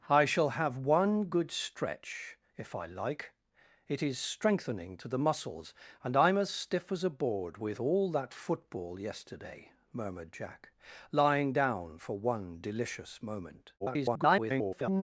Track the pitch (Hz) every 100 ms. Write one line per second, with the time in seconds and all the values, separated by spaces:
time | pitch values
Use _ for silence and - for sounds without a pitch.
0 | - 147 143 - 147 131 156 127 131 160
1 | 196 208 190 170 156 - - - 101 -
2 | - - - - _ - 113 101 85 92
3 | 113 147 - _ _ _ - _ - 143
4 | 147 127 - - 214 202 - 104 87 90
5 | 113 127 151 147 - 80 80 - - -
6 | 127 131 170 196 196 - - 180 - 185
7 | 180 135 131 101 87 82 107 104 123 190
8 | 190 151 131 - - 170 _ 104 87 92
9 | 104 - - 92 - - - _ _ 120
10 | 104 90 82 - 95 - - _ - -
11 | - 143 143 143 139 135 135 101 85 80
12 | - 104 113 113 90 82 104 107 117 -
13 | - - 107 107 82 - - _ 113 143
14 | 123 113 147 196 - 135 101 92 220 190
15 | -